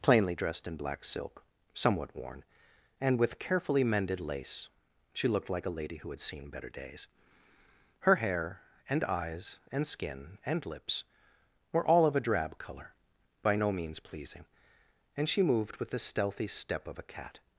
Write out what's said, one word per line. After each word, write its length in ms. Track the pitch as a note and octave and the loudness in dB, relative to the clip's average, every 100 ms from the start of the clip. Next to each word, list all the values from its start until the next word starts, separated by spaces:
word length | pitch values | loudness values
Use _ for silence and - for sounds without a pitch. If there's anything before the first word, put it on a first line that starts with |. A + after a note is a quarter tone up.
Plainly 320 | - A#2+ F#2 | 8 6 6
dressed 340 | F2 F2 - F2+ | 0 -2 -4 -6
in 100 | D#2 | -6
black 260 | C#2+ C#2+ | -4 -2
silk, 400 | - - C#2+ - _ _ _ | -2 -2 -6 -12 _ _ _
somewhat 420 | - B2 F#2+ C#2 | 2 2 2 -4
worn, 280 | - B1+ C2+ - _ _ _ _ _ | -8 -10 -12 -16 _ _ _ _ _
and 200 | C3+ B2 | 0 4
with 180 | A#2 - | 2 0
carefully 460 | - F#3 - C#3 | -2 -2 2 2
mended 360 | B2 G#2 F#2+ F#2 | 4 2 0 -2
lace, 500 | D2+ C#2+ C2 - - _ _ _ _ | -4 -4 -2 -2 -4 _ _ _ _
she 140 | - C3 | -2 2
looked 220 | G2+ - | 0 0
like 180 | F2+ F#2 | -4 -2
a 100 | D#2+ | -4
lady 200 | D#2 D#2+ | -6 -8
who 120 | - | -8
had 100 | C#2+ | -2
seen 300 | - D2+ C#2+ | -2 -4 -10
better 200 | C2 - | -10 -10
days. 380 | C2 C2+ D2 - _ _ _ _ _ _ _ _ _ | -10 -10 -10 -12 _ _ _ _ _ _ _ _ _
Her 160 | - | 4
hair, 460 | E3+ A2 F2 E2 G2 - _ - | 4 4 0 -2 -8 -20 _ -4
and 140 | D3 | -2
eyes, 560 | - F2 E2 E2 - - _ | 0 -2 -2 -6 -10 -12 _
and 140 | C#3 | -2
skin, 540 | D3+ - E2 C2+ C#2+ G2+ | -2 -2 -4 -8 -14 -10
and 220 | - E3 | -4 -4
lips, 380 | - D2 - - - _ _ _ _ _ _ | -4 -8 -4 -4 -6 _ _ _ _ _ _
were 140 | E3 | 0
all 220 | - E3+ D#3 | 6 6 8
of 80 | |
a 40 | C#3 | 4
drab 380 | A#2 G2 D#2+ - | 2 2 0 -6
color, 360 | - C#2+ - _ _ _ _ _ | -12 -12 -14 _ _ _ _ _
by 120 | G#2+ | 2
no 200 | G#2 G#2+ | 4 2
means 260 | F#2 D#2+ D#2+ | 2 -4 -8
pleasing, 460 | - D#2+ C#2 D#2+ - _ _ _ _ _ _ - | -10 -10 -10 -12 -16 _ _ _ _ _ _ -4
and 100 | D3+ | 0
she 140 | - | 4
moved 360 | F3 A#2+ G#2+ - | 4 4 2 -6
with 120 | - | -4
the 100 | B2 | -2
stealthy 480 | - - G2+ - G#2 | 0 0 0 -2 -4
step 400 | - - F2 - | -4 -2 -4 -4
of 100 | - | -12
a 60 | |
cat. 360 | - - C2 - _ | -12 -12 -12 -16 _